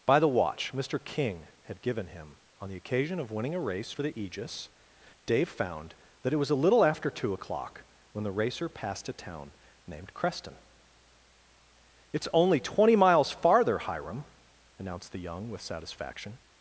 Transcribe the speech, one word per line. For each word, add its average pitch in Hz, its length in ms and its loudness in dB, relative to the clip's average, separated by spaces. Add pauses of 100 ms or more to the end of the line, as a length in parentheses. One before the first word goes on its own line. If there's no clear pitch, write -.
By 139 140 8
the 156 80 4
watch 113 460 0
Mister 135 260 -4
King 101 440 -4 (200)
had - 200 -12
given 110 240 -2
him 78 280 -16 (240)
on 98 100 -10
the 98 100 -10
occasion 143 420 -2
of 117 120 -8
winning 113 240 -4
a 185 40 -4
race 110 320 -4
for - 140 -6
the 147 160 -4
Aegis, - 500 -8 (560)
Dave 127 240 2
found 82 460 -6 (280)
that 127 100 0
it 156 60 2
was 143 120 0
a 151 40 4
little 185 300 6
after 156 240 2
two 110 240 -2
o'clock - 500 -8 (300)
when 107 100 -4
the 104 80 -2
Racer 113 380 -2
passed - 400 -8
a 127 40 -8
town 76 380 -12 (360)
named 85 260 -12
Creston. - 440 -6 (1600)
"It's - 180 -4
only 165 300 4
twenty 220 340 6
miles 180 360 6
farther, 170 480 4
Hiram," 85 480 -8 (500)
announced 92 360 -10
the 95 80 -8
young 87 280 -8
with 104 140 -10
satisfaction. 80 760 -10 (240)